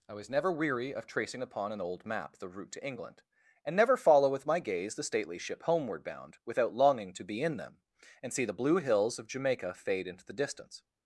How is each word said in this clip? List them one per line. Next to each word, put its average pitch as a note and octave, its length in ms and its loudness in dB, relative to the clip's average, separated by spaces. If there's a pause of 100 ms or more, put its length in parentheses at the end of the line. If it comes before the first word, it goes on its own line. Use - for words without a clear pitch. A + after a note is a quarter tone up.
I A2 40 -12
was G#2 160 -10
never D3+ 220 0
weary C#3 420 -2
of - 140 -8
tracing B2 340 -4
upon G#2+ 300 -4
an G#2+ 100 -8
old F2 240 -6
map G#2 320 -6
the F#2+ 120 -10
route F#2+ 240 -12
to - 120 -10
England; B2+ 380 -10 (400)
and D#3+ 120 -6
never A3+ 200 6
follow C#3+ 340 8
with C3+ 160 -2
my D#3 140 2
gaze G2+ 360 -4
the D3 80 -6
stately F2+ 340 -4
ship - 260 -8
homeward B2 400 0
bound C#2+ 420 -12
without A#2 280 0
longing A#2 400 4
to G#2 100 -12
be G#2 180 -4
in D#3 160 -2
them, D2+ 240 -14 (420)
and A#2+ 100 -8
see B2+ 120 0
the G#2 80 -4
blue C#3 240 2
hills A#2 420 2
of A2+ 80 -14
Jamaica C3 460 -2
fade F#2+ 340 -2
into F2+ 180 -14
the - 80 -14
distance. - 500 -6 (220)